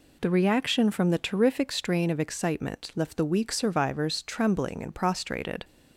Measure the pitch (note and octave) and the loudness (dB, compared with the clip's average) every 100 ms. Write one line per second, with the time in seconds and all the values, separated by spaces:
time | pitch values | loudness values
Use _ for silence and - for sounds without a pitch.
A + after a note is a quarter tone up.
0 | _ _ F#3 F3+ F#3+ A#3 - - A3 - | _ _ 2 4 4 2 2 2 2 4
1 | F3+ E3 - F#3+ A#3+ C4 C4+ - - F3 | 2 2 0 2 2 2 -4 -4 -2 0
2 | E3+ D#3 D#3 - F3 D3+ - - - - | 0 0 -2 -2 -2 -2 -4 -8 -8 -4
3 | D#3+ - D3+ F#3+ A3+ - A3+ E3+ C3+ C#3+ | -4 -2 0 0 0 -2 0 2 0 0
4 | D#3 - - - A3 F3 C3 - - - | -2 -4 -8 0 2 2 -2 -6 -10 -2
5 | F#3 F#3 - - - - - _ _ | -2 -2 -6 -6 -6 -8 -12 _ _